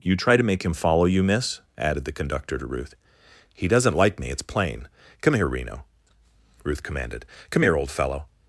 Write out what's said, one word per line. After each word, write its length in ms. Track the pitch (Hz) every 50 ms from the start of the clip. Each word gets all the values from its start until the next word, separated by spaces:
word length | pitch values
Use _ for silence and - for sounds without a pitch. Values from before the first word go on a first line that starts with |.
"You 140 | - 90 95
try 200 | 92 - 123 123
to 80 | 120 120
make 200 | 107 95 92 -
him 100 | 87 82
follow 320 | - - 85 80 82 87
you, 160 | 90 92 95
Miss," 400 | 95 95 101 120 127 - - - _ _ _
added 280 | - - 76 73 71 67
the 60 | 69
conductor 460 | 69 - 76 69 69 67 - - 69
to 80 | 64 64
Ruth. 300 | 60 64 62 62 - - _ _ _ _ _ _ - - - _ _ _
"He 140 | - -
doesn't 280 | 87 113 123 123 120 76
like 240 | 80 95 104 - -
me, 100 | 65 64
it's 120 | 67 -
plain." 460 | - - - 107 98 71 57 55 - - _ _ - - - _
"Come 140 | - - -
here, 120 | 110 90
Reno!" 380 | 65 64 62 60 55 - - - _ _ _ _ _ _ _ _ _ _ _ _ _ _ _ _
Ruth 180 | 71 73 -
commanded. 440 | - - 78 69 62 57 55 60 - _ - - - -
"Come 120 | - -
here, 140 | - 95 82
old 140 | 73 69 67
fellow." 360 | - - 69 65 69 71 71 _ _ _ _